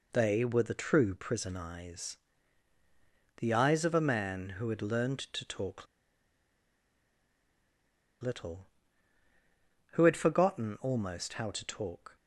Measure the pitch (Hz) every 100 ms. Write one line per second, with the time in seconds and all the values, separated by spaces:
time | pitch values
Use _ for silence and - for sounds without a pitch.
0 | _ 123 107 104 123 120 110 - - 165
1 | 107 92 - 113 95 92 85 87 87 85
2 | - - _ _ _ _ _ _ _ _
3 | _ _ _ - 117 110 135 156 165 165
4 | 151 113 98 92 92 92 117 110 104 117
5 | 123 135 - - - - 95 - - _
6 | _ _ _ _ _ _ _ _ _ _
7 | _ _ _ _ _ _ _ _ _ _
8 | _ _ 123 - 87 85 95 _ _ _
9 | _ _ _ _ _ _ _ _ _ -
10 | 165 160 165 156 190 - 110 104 131 123
11 | 95 90 - - 110 - - - 98 87
12 | - _